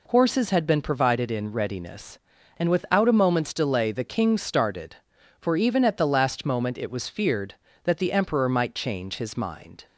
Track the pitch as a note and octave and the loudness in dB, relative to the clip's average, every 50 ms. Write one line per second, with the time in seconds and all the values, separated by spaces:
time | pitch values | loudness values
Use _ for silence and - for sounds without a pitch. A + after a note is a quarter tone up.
0 | _ - - B3 B3+ A#3 - C4 A#3 - G3 F3 D#3+ D3 D#3 D3+ - - D3 B2 | _ 4 4 4 4 6 2 0 0 2 0 0 2 2 0 0 0 -2 0 2
1 | C3+ B2 A#2+ A#2+ B2 A2+ A2+ G#2+ G#2 G#2+ G#2+ A#2 G#2 G2 G2 F#2 E2+ E2+ - - | 4 2 4 2 0 -2 -2 -4 -4 -4 -2 -2 -2 -2 -4 -6 -8 -10 -12 -14
2 | - - - _ _ _ _ _ _ _ _ - E3+ E3+ F3+ F3 - - F3+ G3+ | -16 -18 -20 _ _ _ _ _ _ _ _ -2 0 2 2 0 0 0 0 2
3 | A3+ A#3 A#3 G#3+ G3 F3+ F3 E3 D3+ - - - D#3 C#3+ C3+ A#2+ A2+ A2 G#2 B2 | 4 4 4 4 4 4 2 0 -2 -4 -4 -2 0 0 2 2 0 0 -2 -4
4 | B2 - - - A3 A3+ A3+ G3+ - - - D3 A#2 G#2+ F2+ F2+ D#2 D#2 - - | -6 -4 -2 0 2 2 2 0 -2 -2 0 0 0 0 -2 -8 -12 -12 -16 -20
5 | _ _ _ _ _ _ _ _ - E3+ E3 E3 A3 A#3+ G#3+ C4 B3+ A3+ G3+ - | _ _ _ _ _ _ _ _ -4 -2 0 2 0 2 2 2 2 2 2 0
6 | E3 D3 C#3 C3+ C3 C3 - - - D3 C3 B2 B2 B2 B2 - C3 F2+ A#2+ B2 | 0 2 4 2 2 2 0 -4 -2 -2 0 0 0 -2 -4 -4 -8 -6 -6 -6
7 | - - - - G#3+ F3 A#2+ G2+ G2 G2 - _ _ _ _ _ _ F3 E3+ - | -8 -6 -6 -2 0 0 0 0 -2 -8 -12 _ _ _ _ _ _ -2 0 0
8 | F#3+ - - G3 F#3+ - D#3+ C#3 C3 B2+ B2+ B2 B2 A#2+ - - - C3 G#2 F2+ | 0 0 0 0 0 0 0 0 2 2 2 0 0 -2 -4 -6 -6 -4 -4 -4
9 | F#2 F#2+ - - B2 G#2+ - B2 G#2+ F2+ D#2 C#2+ - E2+ - - - _ _ | -6 -8 -6 -6 -8 -6 -4 -6 -6 -6 -8 -12 -18 -20 -20 -20 -20 _ _